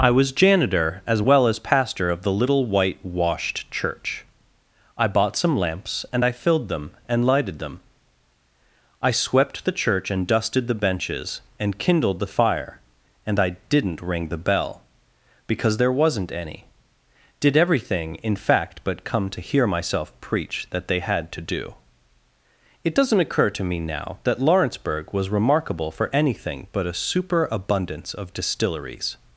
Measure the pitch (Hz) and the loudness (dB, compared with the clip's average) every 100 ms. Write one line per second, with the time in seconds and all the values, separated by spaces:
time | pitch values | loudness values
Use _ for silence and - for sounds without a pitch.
0 | 123 123 135 - 190 190 117 90 82 92 | 6 4 4 4 4 6 4 2 0 -4
1 | - 113 107 139 120 107 - 139 123 - | -2 0 4 6 4 0 2 2 2 -2
2 | 87 87 98 98 127 139 120 98 95 - | -2 0 0 0 2 2 2 2 2 -2
3 | 92 87 85 80 - - - - 82 - | -8 -2 0 0 -4 -8 -10 -6 -6 -6
4 | - - - _ _ _ _ _ _ - | -10 -10 -14 _ _ _ _ _ _ -2
5 | 113 101 101 - 170 131 85 82 - - | 0 2 2 2 0 2 0 -2 -8 -10
6 | - 123 123 120 175 160 107 80 76 - | -4 0 0 0 0 2 0 -4 -6 -12
7 | - 120 123 135 110 76 76 67 _ _ | -2 0 2 2 -2 -6 -10 -12 _ _
8 | _ _ _ _ _ _ _ _ _ _ | _ _ _ _ _ _ _ _ _ _
9 | 127 120 - 127 139 - - 180 - 95 | -2 0 2 2 2 -2 -4 -2 0 0
10 | - 95 90 110 - 131 120 110 98 92 | 0 -2 2 0 2 -2 -2 0 0 -2
11 | - 71 - - _ _ 104 - - 175 | -4 -6 -8 -12 _ _ -4 -2 2 4
12 | 113 90 101 - 113 82 71 - _ _ | 2 0 -2 0 2 0 -4 -14 _ _
13 | _ _ - 104 92 90 _ 147 104 82 | _ _ -2 2 2 -2 _ 0 2 -4
14 | 90 87 82 80 85 98 73 - _ _ | -4 -4 -2 -2 0 0 -2 -8 _ _
15 | _ _ _ _ - 110 117 110 123 127 | _ _ _ _ -6 0 0 2 2 2
16 | 160 123 90 85 80 - - _ _ _ | 0 0 -4 -6 -8 -12 -18 _ _ _
17 | _ _ _ _ 147 143 175 147 - 92 | _ _ _ _ 2 4 4 2 0 -4
18 | 80 80 110 101 - 120 82 - - 90 | -2 -6 -4 -2 2 2 0 -6 -6 -6
19 | - 113 98 - - 139 117 87 - 92 | -2 -2 -2 -6 -2 2 2 0 -2 -4
20 | 78 _ - 104 80 - - 90 - 90 | -4 _ -4 -4 -2 -8 -6 -6 -2 -2
21 | 90 92 80 - 82 82 50 - _ _ | 0 -4 -4 -12 -6 -6 -6 -14 _ _
22 | _ _ _ _ _ _ _ _ 170 165 | _ _ _ _ _ _ _ _ 0 0
23 | 277 202 160 - 113 - 92 85 80 76 | 4 2 2 2 0 2 -2 -2 -2 -4
24 | 78 - 123 117 135 185 139 - 85 78 | -8 -4 -2 0 2 4 2 -2 -4 -4
25 | 78 98 95 101 117 156 156 82 80 - | -2 -2 0 2 2 2 0 -4 -4 -2
26 | 110 143 151 - 82 69 - 101 87 - | 0 2 0 0 -6 -8 -6 -4 -2 -4
27 | - 185 185 170 160 110 - 98 92 76 | -2 -2 -2 -2 0 -4 0 0 0 -6
28 | - - 92 - - - 107 80 67 57 | -10 -10 -10 -6 -6 0 0 0 -8 -8
29 | - - _ | -10 -10 _